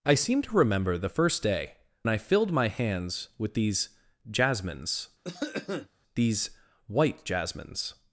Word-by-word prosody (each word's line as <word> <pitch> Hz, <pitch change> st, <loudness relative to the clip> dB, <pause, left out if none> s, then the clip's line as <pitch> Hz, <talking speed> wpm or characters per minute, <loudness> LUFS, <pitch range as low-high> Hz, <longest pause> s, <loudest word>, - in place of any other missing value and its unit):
I 145 Hz, +1 st, +7 dB
seem 250 Hz, -, +3 dB
to 220 Hz, -7 st, -3 dB
remember 95 Hz, -, +4 dB
the 95 Hz, +2 st, -3 dB
first 165 Hz, -, +2 dB
day -, -, -1 dB, 0.3 s
I 110 Hz, -1 st, +3 dB
filled 195 Hz, -, +3 dB
my 130 Hz, -7 st, +4 dB
hands 95 Hz, -5 st, -3 dB
with 105 Hz, -1 st, -4 dB
these 105 Hz, -4 st, +2 dB, 0.4 s
jasmines, 105 Hz, -6 st, 0 dB, 1.1 s
these 115 Hz, -2 st, +2 dB, 0.4 s
white -, -, +2 dB
jasmines. -, -, -3 dB
110 Hz, 125 wpm, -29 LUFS, 100-145 Hz, 1.1 s, I